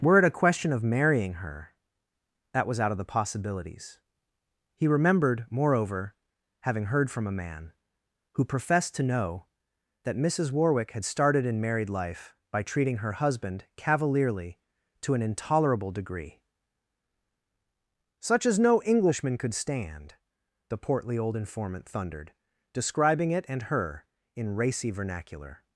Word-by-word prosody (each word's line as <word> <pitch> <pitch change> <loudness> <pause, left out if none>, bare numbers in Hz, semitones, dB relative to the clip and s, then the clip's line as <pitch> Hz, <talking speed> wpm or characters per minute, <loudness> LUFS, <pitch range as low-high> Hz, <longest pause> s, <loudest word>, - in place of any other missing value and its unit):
Were 170 +7 +8
it 195 - +10
a 175 - +5
question 175 -3 +3
of 125 - -1
marrying 120 -4 +3
her! 80 -3 -12 0.8
That - - +2
was 120 0 -3
out 105 -2 +2
of 105 - -3
the 100 - -6
possibilities. 105 -3 -5 0.8
He 160 - +1
remembered, 150 -6 +4
moreover, 110 -7 0 0.5
having 110 -5 -2
heard 140 +4 +1
from 115 -4 -4
a 100 0 -4
man, 80 -3 -10 0.6
who - - +1
professed 170 +8 +1
to 145 - -1
know, 105 -9 -2 0.6
that - - -3
Missus 160 +2 0
Warwick 145 -6 +2
had 110 -5 -6
started 145 -2 +3
in 115 -3 -1
married 115 -2 -1
life 90 -3 -7
by 105 - -2
treating 135 +1 0
her 110 0 -4
husband 115 -8 -2
cavalierly 135 - +1 0.4
to 140 - 0
an 125 - +1
intolerable 115 -1 +1
degree: 90 -5 -9 1.8
'Such 240 +2 +2
as 230 -5 +4
no 235 0 +6
Englishman 175 - +3
could 125 -2 -4
stand,' 85 - -5 0.5
the - - -5
portly 120 0 -2
old 110 0 -2
informant 105 -3 -7
thundered, 85 -5 -8 0.4
describing 155 +6 +2
it 180 +1 -1
and 130 -2 -5
her 85 - -3 0.3
in 110 -4 -5
racy 120 +1 -1
vernacular. 85 -7 -9
115 Hz, 140 wpm, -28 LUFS, 100-145 Hz, 1.8 s, it